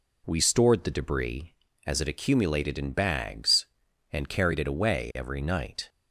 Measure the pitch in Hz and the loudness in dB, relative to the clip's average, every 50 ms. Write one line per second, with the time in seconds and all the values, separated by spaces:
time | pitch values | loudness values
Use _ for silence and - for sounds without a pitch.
0 | _ _ _ _ _ - 85 82 - - - - 120 120 117 92 - - - - | _ _ _ _ _ -4 0 2 2 4 4 6 6 6 6 4 2 -4 -4 -4
1 | 69 - 71 65 62 58 58 69 85 - _ _ _ _ _ _ _ 69 71 76 | -4 -2 -2 -2 -2 -2 -6 -8 -10 -12 _ _ _ _ _ _ _ -4 -2 -2
2 | 78 76 73 - - - 139 127 104 80 76 76 71 71 69 71 69 71 65 - | -2 -4 -4 -4 0 2 2 4 4 2 2 0 0 -2 -4 -4 -6 -2 -2 0
3 | 98 98 78 67 55 50 - 55 60 - - - - _ _ _ _ _ _ _ | 0 0 0 -2 -4 -6 -10 -6 0 2 2 2 0 _ _ _ _ _ _ _
4 | _ _ - 78 71 - - - 95 87 80 78 73 69 71 78 101 113 92 65 | _ _ -6 -6 -4 -4 0 0 2 2 2 0 0 -2 0 0 0 0 0 0
5 | 60 58 - 67 64 64 69 69 69 80 92 90 - - - - - - _ _ | -4 -6 -8 -8 -6 -6 -4 -4 -2 -2 -2 -2 -4 -6 -8 -12 -12 -12 _ _
6 | _ _ | _ _